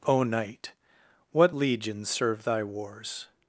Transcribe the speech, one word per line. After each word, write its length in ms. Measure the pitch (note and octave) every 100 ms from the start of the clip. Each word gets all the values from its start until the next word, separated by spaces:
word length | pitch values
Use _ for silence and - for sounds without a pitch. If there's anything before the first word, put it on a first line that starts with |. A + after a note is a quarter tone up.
| -
O 160 | C3+
Night, 480 | B2 A2+ G#2 B2 - _ _ _ _ _ _
what 240 | D3+ F3
legions 540 | D3 C#3 A#2+ A2 G#2 G#2
serve 380 | - A#2+ A2 A#2+
thy 180 | A2+
wars! 640 | G#2 G2+ G2+ G#2 G#2+ - - _